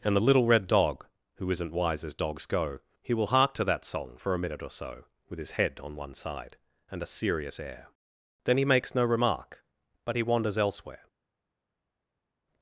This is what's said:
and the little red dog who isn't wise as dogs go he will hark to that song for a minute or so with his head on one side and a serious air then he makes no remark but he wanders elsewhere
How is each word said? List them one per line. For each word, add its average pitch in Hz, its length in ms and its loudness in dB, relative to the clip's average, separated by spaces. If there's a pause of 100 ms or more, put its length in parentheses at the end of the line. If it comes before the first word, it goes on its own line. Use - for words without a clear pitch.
and 101 120 2
the 196 60 6
little 135 260 6
red 110 200 4
dog 85 380 4 (300)
who 92 160 -2
isn't 85 200 -2
wise 82 320 0
as 78 100 -8
dogs 76 320 -4
go 78 340 -2 (220)
he - 120 -4
will 110 140 0
hark 131 280 4
to 113 100 -2
that 90 200 0
song 65 320 -6
for 98 160 -2
a 90 60 0
minute 78 240 -4
or 69 60 -10
so 60 360 -10 (240)
with 82 100 -8
his 76 120 -6
head 80 300 0
on 73 140 -8
one 71 180 -8
side 67 440 -10 (320)
and 92 120 -6
a 85 40 -2
serious 80 540 -2
air 67 280 -12 (580)
then 127 120 4
he 139 80 2
makes 131 300 0
no 127 80 4
remark 117 600 0 (420)
but 120 120 -4
he 120 60 0
wanders 110 360 0
elsewhere 101 440 -2 (1600)